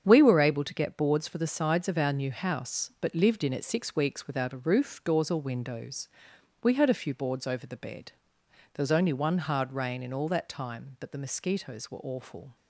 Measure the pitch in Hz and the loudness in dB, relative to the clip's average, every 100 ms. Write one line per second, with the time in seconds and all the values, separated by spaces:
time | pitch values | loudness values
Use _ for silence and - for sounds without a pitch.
0 | 190 247 285 165 147 143 143 - 151 - | 10 10 10 8 6 2 -4 -4 -4 0
1 | 147 151 - 143 160 - 156 170 180 165 | 2 2 0 -4 -4 -2 0 0 0 0
2 | 143 139 139 123 190 147 127 - - _ | 0 0 -4 -4 -4 -4 -4 -8 -8 _
3 | - 165 208 220 139 131 - 160 - - | -4 2 2 4 -2 -2 -4 -6 -4 -2
4 | 143 - - 139 127 131 139 214 285 - | -2 -4 -6 -4 -4 -4 2 2 2 -4
5 | - 160 156 165 135 123 123 117 120 - | 0 0 2 -2 -2 -6 -6 -8 -10 -12
6 | - _ - - _ _ 240 254 285 220 | -14 _ -20 -20 _ _ 0 4 2 2
7 | - 131 131 131 131 127 127 123 113 - | -2 -4 -4 -4 -4 -6 -6 -10 -10 -12
8 | - _ _ _ _ _ _ - 135 160 | -16 _ _ _ _ _ _ -6 0 2
9 | 185 131 156 180 143 139 131 135 127 127 | 2 0 0 0 0 -2 -2 -4 -4 -6
10 | 123 135 156 175 - - 127 117 131 131 | -6 -6 -2 -4 -4 -10 -8 -8 -12 -14
11 | - 139 135 - 180 196 - 113 - - | -12 -10 -8 -6 -4 -4 -6 -14 -12 -10
12 | 135 131 - 92 127 - | -8 -10 -10 -16 -18 -20